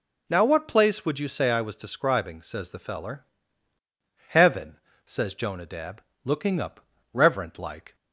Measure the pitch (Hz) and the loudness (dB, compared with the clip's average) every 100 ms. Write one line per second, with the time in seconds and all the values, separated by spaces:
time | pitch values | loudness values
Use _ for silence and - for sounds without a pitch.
0 | _ _ _ 170 233 302 311 220 214 208 | _ _ _ 2 4 2 4 4 4 2
1 | 165 135 143 - 131 117 110 - 104 - | -6 -4 -6 0 0 2 -2 -8 -12 -4
2 | 135 127 95 80 - 107 90 90 - 90 | 0 0 -2 -12 -10 -10 -8 -12 -10 -8
3 | 92 143 _ _ _ _ _ _ _ _ | -8 -12 _ _ _ _ _ _ _ _
4 | _ _ _ 160 175 95 78 78 _ _ | _ _ _ 6 6 4 -12 -20 _ _
5 | - - 107 - 110 92 82 85 82 107 | -10 -6 -6 -4 -6 -6 -10 -10 -10 -14
6 | _ _ 120 151 202 180 87 - _ _ | _ _ -6 -4 -2 -2 -4 -10 _ _
7 | _ 117 160 113 82 - 85 76 - _ | _ 4 4 4 -10 -10 -12 -12 -18 _
8 | _ | _